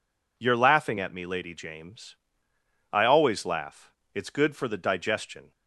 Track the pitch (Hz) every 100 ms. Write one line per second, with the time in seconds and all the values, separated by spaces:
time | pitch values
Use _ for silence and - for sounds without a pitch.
0 | _ _ _ _ 120 120 127 151 - 104
1 | 95 90 87 92 87 82 85 78 85 113
2 | - _ _ _ _ _ _ _ _ 104
3 | 117 151 143 98 92 82 73 - - _
4 | _ 101 - - 151 139 131 104 101 95
5 | 104 107 - 76 73 _